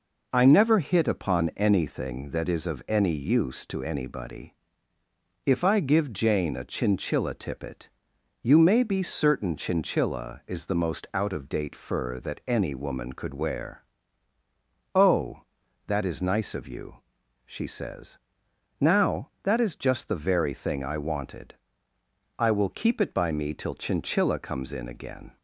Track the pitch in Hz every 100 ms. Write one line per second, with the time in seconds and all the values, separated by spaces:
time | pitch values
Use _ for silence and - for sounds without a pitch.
0 | _ _ _ 123 131 165 226 214 139 175
1 | 143 92 - 87 82 - 104 98 76 -
2 | 67 64 71 80 82 85 85 67 - 107
3 | 98 78 71 120 67 - - 76 67 73
4 | 64 64 60 57 60 _ _ _ _ _
5 | _ _ _ _ - 127 185 214 135 156
6 | 147 104 110 101 85 64 65 - 113 95
7 | - 147 82 67 - - - - - _
8 | _ _ _ _ 113 156 165 233 247 95
9 | 90 - 151 147 95 80 - 85 78 156
10 | 113 65 60 58 - 87 - 87 82 80
11 | - 95 101 87 69 80 76 - - 87
12 | 64 64 76 - - 120 85 65 71 65
13 | 60 - 82 67 78 62 55 52 _ _
14 | _ _ _ _ _ _ _ _ _ 185
15 | 196 113 62 55 _ _ _ _ - 104
16 | 95 78 90 104 104 69 67 58 50 -
17 | _ _ _ _ _ - 71 - 60 52
18 | 57 - _ _ _ _ _ _ 151 202
19 | 160 82 131 _ - 233 220 - 131 127
20 | - 87 80 90 76 65 90 71 67 76
21 | 73 76 67 - - - _ _ _ _
22 | _ _ _ - 113 104 98 - 220 -
23 | 208 - 85 76 73 73 - 69 - 90
24 | - - 165 76 - 69 65 69 60 58
25 | 62 50 50 _